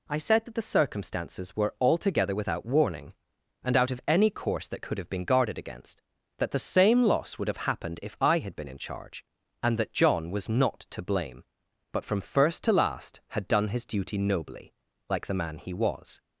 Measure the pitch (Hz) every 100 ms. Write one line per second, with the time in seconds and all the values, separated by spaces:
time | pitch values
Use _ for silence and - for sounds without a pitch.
0 | _ 151 - 226 226 226 - 180 147 107
1 | - 90 85 - 92 - 104 _ 127 160
2 | 202 147 95 98 101 87 113 143 120 76
3 | 73 - _ _ _ _ 127 127 127 123
4 | - 170 214 - - 85 - - - 98
5 | 87 92 90 127 117 90 - 60 - -
6 | _ _ _ _ 127 139 - 185 196 247
7 | 240 95 - - 101 - - 117 85 82
8 | - - 143 170 101 - 71 67 - 60
9 | 50 - _ _ _ _ 120 113 110 -
10 | 160 90 82 101 - 113 127 - - -
11 | 90 98 71 62 - _ _ _ _ 98
12 | - 101 - 135 151 - - 190 95 64
13 | - - _ 113 98 104 104 117 - 104
14 | 92 98 101 92 71 60 - _ _ _
15 | _ 95 - 95 82 78 - 90 110 69
16 | - - _ _